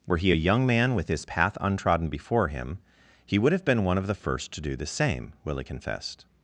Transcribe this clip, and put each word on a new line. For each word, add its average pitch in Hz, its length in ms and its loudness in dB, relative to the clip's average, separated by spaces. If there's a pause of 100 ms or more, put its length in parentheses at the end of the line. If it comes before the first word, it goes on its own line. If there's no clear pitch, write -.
Were 90 100 2
he 90 140 4
a 85 60 6
young 95 300 4
man 123 300 2
with - 120 -2
his 80 180 -2
path 87 380 0
untrodden 90 480 0
before 87 400 -2
him 69 300 -8 (460)
he 101 140 0
would 123 120 4
have 190 140 -2
been 117 180 2
one 92 160 2
of 95 80 -2
the 104 80 -2
first - 380 -4
to - 80 -12
do 71 160 -4
the 73 100 -8
same, 73 460 -4 (100)
Willie 69 220 -6
confessed. - 640 -10 (160)